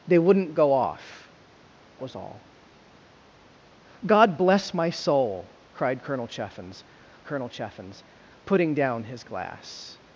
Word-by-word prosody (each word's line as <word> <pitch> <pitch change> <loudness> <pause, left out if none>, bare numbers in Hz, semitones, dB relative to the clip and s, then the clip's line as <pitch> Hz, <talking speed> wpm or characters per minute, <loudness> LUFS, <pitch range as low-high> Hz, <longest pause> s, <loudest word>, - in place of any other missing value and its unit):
"They 175 -2 +6
wouldn't 185 -2 +4
go 150 -3 +4
off. 135 - -2 0.7
Was - - -12
all." - - -15 1.6
"God 215 -3 +6
bless 195 +1 +3
my 165 -1 0
soul!" 135 - -1 0.2
cried 125 0 -3
Colonel 130 -5 -6
Cheffins 95 -4 -12 0.4
Colonel 140 -5 -7
Cheffins, 100 -4 -13 0.4
putting 175 -6 +2
down 130 -6 -1
his 120 0 -14
glass. - - -12
145 Hz, 110 wpm, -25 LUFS, 120-180 Hz, 1.6 s, They